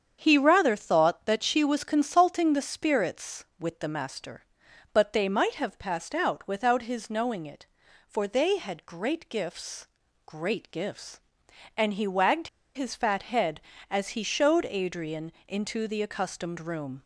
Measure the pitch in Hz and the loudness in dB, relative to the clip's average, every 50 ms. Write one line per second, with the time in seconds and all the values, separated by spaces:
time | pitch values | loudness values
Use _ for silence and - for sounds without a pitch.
0 | _ _ _ _ - 320 302 285 262 302 349 392 359 254 208 202 - - 185 160 | _ _ _ _ 4 6 6 8 8 8 6 8 6 4 2 0 0 4 6 6
1 | 160 165 - _ _ - 220 214 - - - 311 302 277 294 285 - - 302 294 | 6 6 4 _ _ -2 0 0 0 0 2 2 4 4 2 0 0 0 0 0
2 | 285 - - 349 359 349 - - 339 311 294 285 269 - - - - 311 294 240 | 0 4 6 6 6 6 4 2 2 4 2 2 0 -4 -10 -4 0 0 2 2
3 | 185 151 - - - - - - - _ _ _ 165 165 165 _ - 151 156 151 | 0 -2 -4 -8 -14 -14 -14 -16 -18 _ _ _ -6 -6 -6 _ -6 -6 -4 -4
4 | 135 135 - - - 135 - - _ _ _ _ _ - - - _ _ _ 214 | -6 -6 -10 -14 -14 -14 -16 -18 _ _ _ _ _ -20 -20 -20 _ _ _ 4
5 | 208 208 - 226 196 196 196 220 330 440 - - 285 202 _ _ - 202 175 170 | 4 4 0 -2 0 0 2 2 0 0 0 -4 -6 -6 _ _ -6 -4 -4 -4
6 | - - - 320 359 247 151 - - - 196 196 - 247 240 254 233 220 247 233 | -6 -6 -4 -2 -2 -2 -2 -4 -6 -8 -6 0 2 2 2 2 0 -6 -8 -8
7 | - - 214 214 233 254 226 180 156 147 139 _ - _ _ _ _ _ - _ | -8 -6 -4 -4 -2 -2 -4 -6 -8 -12 -14 _ -20 _ _ _ _ _ -20 _
8 | _ _ - 220 202 202 208 254 302 359 403 359 - 208 175 147 _ - 175 165 | _ _ -2 -2 -2 0 0 0 2 2 0 -2 -2 -8 -10 -10 _ -18 -12 -6
9 | 196 254 330 330 - _ - 214 175 170 - - - - - - - _ _ _ | -4 -4 -4 -4 -6 _ -6 -4 -4 -4 -8 -10 -14 -12 -14 -14 -16 _ _ _
10 | _ _ _ _ _ - - 156 160 190 226 170 - _ - 156 190 202 147 - | _ _ _ _ _ -18 -12 -6 -4 -4 -4 -4 -6 _ -8 -6 -6 -6 -8 -10
11 | - - - _ _ _ _ _ _ _ _ - - - _ - 220 214 202 190 | -16 -18 -18 _ _ _ _ _ _ _ _ -20 -20 -12 _ -2 0 0 0 -2
12 | 220 196 185 190 185 202 285 320 320 - _ _ _ _ _ 262 277 233 - - | -4 -2 2 4 4 4 4 2 -2 -12 _ _ _ _ _ -6 -6 -6 -4 -2
13 | 247 214 196 196 - - 214 240 196 160 151 - _ - - - - _ - 202 | 0 0 0 -2 -4 -2 0 0 0 0 -2 -6 _ -20 -20 -20 -10 _ -4 -4
14 | 196 - - 233 202 - - - 294 294 320 339 - - - 196 185 180 175 180 | -4 -4 -8 -6 -6 -4 0 2 4 4 4 2 0 -2 -4 -4 -4 -4 -4 -6
15 | 160 156 156 156 160 165 _ _ _ _ 190 202 214 - - 226 220 208 214 214 | -6 -6 -6 -6 -8 -10 _ _ _ _ -4 -4 -4 -4 -4 -4 -4 -4 -2 -4
16 | 208 208 - - 190 175 - - 180 170 175 165 160 165 170 156 147 135 131 139 | -4 -6 -4 -6 -4 -6 -4 -8 -8 -8 -8 -8 -8 -6 -6 -6 -6 -8 -10 -12
17 | _ | _